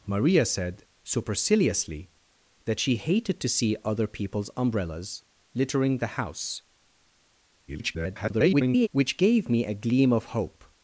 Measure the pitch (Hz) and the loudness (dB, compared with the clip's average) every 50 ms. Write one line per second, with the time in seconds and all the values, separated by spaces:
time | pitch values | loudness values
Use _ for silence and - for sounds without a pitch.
0 | _ - 98 101 117 160 190 160 120 - - - 90 90 90 - _ _ _ _ | _ -2 -2 2 2 4 4 4 4 2 0 -2 -4 -6 -6 -10 _ _ _ _
1 | _ - - 120 113 - 101 - - - 208 220 175 110 98 - - - 80 73 | _ -4 -4 -2 -2 0 -2 0 2 2 4 4 4 2 2 -2 -4 -4 -8 -10
2 | 90 - _ _ _ _ _ _ _ _ _ _ _ 113 110 - - 135 123 107 | -12 -16 _ _ _ _ _ _ _ _ _ _ _ -4 -2 0 0 0 0 0
3 | - 156 180 226 233 - 185 - - 120 - - 120 110 - - - 107 107 110 | 0 0 0 0 0 -2 -6 -2 -2 -2 0 2 2 0 0 0 -2 -4 0 0
4 | 110 - - - 101 95 - 104 104 - - 123 127 123 110 104 90 82 78 82 | -2 -2 -2 -8 -8 -4 -4 -4 -4 -4 -4 -2 -2 0 0 0 -2 -2 -6 -8
5 | 92 - - - _ _ _ _ _ _ _ 117 135 135 - 135 135 135 135 123 | -10 -10 -12 -14 _ _ _ _ _ _ _ -2 -2 0 0 0 0 0 0 -2
6 | 120 113 - - 117 76 73 - - - - - _ _ _ _ _ _ _ _ | -4 -4 -4 -6 -6 -6 -6 -6 -6 -6 -6 -8 _ _ _ _ _ _ _ _
7 | _ _ _ _ _ _ _ _ _ _ _ _ _ - 71 71 - - - 80 | _ _ _ _ _ _ _ _ _ _ _ _ _ -12 -12 -8 -8 -6 -4 -4
8 | 80 92 101 - 98 101 101 - - - 190 - 131 127 127 247 240 - - 139 | -6 -4 -6 -6 -6 -2 2 2 4 4 4 4 2 2 2 2 2 2 2 0
9 | 135 - - - 180 214 240 226 - - 120 117 113 - 107 104 110 117 120 131 | 0 0 0 2 2 4 4 2 2 2 0 0 0 -2 -4 -4 0 2 4 4
10 | 135 127 120 113 - - - 117 92 - _ _ - - _ _ | 6 6 4 2 0 -2 -4 -4 -4 -4 _ _ -20 -20 _ _